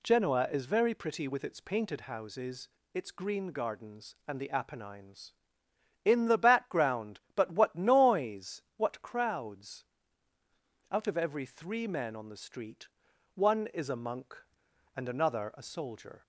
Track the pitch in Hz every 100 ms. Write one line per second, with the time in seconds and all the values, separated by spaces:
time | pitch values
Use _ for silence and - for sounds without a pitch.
0 | - 233 185 127 131 143 127 214 233 226
1 | - - 139 135 - - - 208 220 147
2 | - 117 110 127 127 127 - _ _ 185
3 | - - 190 202 185 143 117 110 110 107
4 | - - - 139 139 139 - 131 104 101
5 | 98 98 - _ _ _ _ _ _ _
6 | - 240 233 226 233 247 - 170 139 123
7 | 107 104 _ - 185 170 214 165 202 269
8 | 262 190 120 101 90 - _ _ 214 -
9 | - 240 240 170 113 98 107 - _ _
10 | _ _ _ _ _ _ _ _ _ 196
11 | 214 165 165 147 131 - 165 226 226 165
12 | 117 110 107 104 - 127 110 - - _
13 | _ _ _ - 202 220 214 170 135 123
14 | 120 127 - - _ _ _ _ _ -
15 | 127 127 160 117 104 - - - 139 110
16 | - -